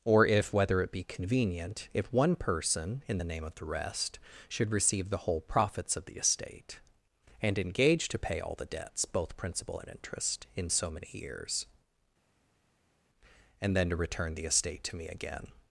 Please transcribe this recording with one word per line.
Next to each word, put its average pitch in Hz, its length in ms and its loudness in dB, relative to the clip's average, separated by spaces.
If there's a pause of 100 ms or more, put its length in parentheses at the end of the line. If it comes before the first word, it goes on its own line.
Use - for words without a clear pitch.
Or 110 220 8
if 104 260 4
whether 95 300 4
it 92 120 -2
be 90 120 -4
convenient 95 880 -2
if - 200 -2
one 147 240 4
person, 87 720 -2
in 98 120 0
the 87 80 -2
name 82 200 -4
of 80 120 -8
the - 80 -10
rest, - 540 -4 (300)
should 107 220 0
receive 98 400 2
the 95 80 0
whole 82 220 0
profits - 560 0
of - 80 -8
the - 120 -14
estate, - 640 -2 (640)
and 104 160 4
engage 131 500 4
to - 100 -4
pay 82 220 -2
all 82 160 -6
the - 80 -8
debts, - 400 -6
both - 320 -2
principal - 440 -6
and - 100 -12
interest, - 680 -6
in 90 140 -2
so - 220 0
many 76 220 -10
years, - 540 -6 (2000)
and 98 140 2
then 90 140 4
to 87 60 2
return 85 380 -2
the 80 120 -6
estate 80 380 0
to - 120 -6
me 80 120 -8
again. - 400 -10 (220)